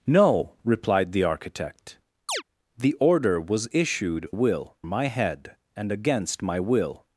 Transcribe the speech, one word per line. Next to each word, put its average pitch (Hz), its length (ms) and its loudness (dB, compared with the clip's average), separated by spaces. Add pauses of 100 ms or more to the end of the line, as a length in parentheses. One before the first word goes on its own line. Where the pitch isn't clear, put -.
"No," 143 460 4 (100)
replied 98 480 2
the 95 120 2
architect. - 720 -6 (800)
"The 131 160 2
order 135 460 2
was 107 320 -4
issued 92 580 -2
will 98 540 -2
my 101 220 -4
head 110 520 -4 (200)
and 104 160 -6
against 104 500 -2
my 92 180 -2
will." 98 460 -2 (100)